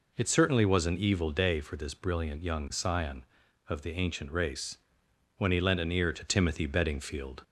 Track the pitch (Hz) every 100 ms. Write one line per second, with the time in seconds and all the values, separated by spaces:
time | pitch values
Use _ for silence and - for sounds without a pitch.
0 | _ - 113 - 160 127 101 95 82 90
1 | 104 95 80 76 92 80 73 76 73 -
2 | 92 85 80 73 87 80 69 - 92 87
3 | 76 65 - _ _ _ - 80 87 85
4 | 90 - 69 85 80 65 - - _ _
5 | _ _ _ _ 98 90 92 90 82 90
6 | 87 - - 104 87 - 76 87 80 71
7 | - 73 67 67 -